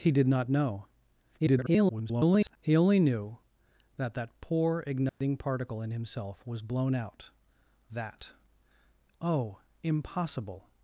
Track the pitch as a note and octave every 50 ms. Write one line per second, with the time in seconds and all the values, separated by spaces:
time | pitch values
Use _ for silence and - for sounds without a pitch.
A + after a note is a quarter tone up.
0 | - F3 C#3 C#3 C3+ B2+ C3+ B2+ B2 A#2+ C3+ C#3+ D3 B2+ G2+ F#2+ G2+ _ _ _
1 | _ _ _ _ _ _ _ _ D#3 C3+ C3+ B2 B2+ - - G#3 G#3 F#3 A2+ A2
2 | A2 A2 A#2 A#2+ D3+ E3 F#3 G#3 G#3 - _ _ _ D#3 D#3 D#3+ E3+ G3 G3+ G3
3 | E3+ C#3 B2 A2 G#2 G#2 A2+ - _ _ _ _ _ _ _ _ _ _ _ -
4 | C3 A#2 - B2+ A#2 A2+ _ _ - - E3 D#3+ D#3+ E3 E3 E3+ - C#3+ C#3 C3
5 | C3+ C3 _ _ C3+ C#3 C#3 C3 - C#3+ C3 B2 B2+ - A2+ A2 A2 A2 A#2 A#2
6 | A#2 - - A#2+ G2+ G2 G2 _ _ A#2+ A#2+ A2+ G#2+ A2 B2 B2+ C3 C3 C3 B2+
7 | A2+ G2 _ - - - _ _ _ _ _ _ _ _ _ _ _ _ A2 A#2
8 | A2+ G#2 - _ - - - _ _ _ _ _ _ _ _ _ _ _ _ _
9 | _ _ _ _ E3 F3 E3 C#3 A#2+ G#2+ F#2+ - _ _ _ _ - E3 D#3 D3+
10 | C#3 - - F#3 E3+ D#3 - C3 G#2 G2 F#2 E2+ - _ _ _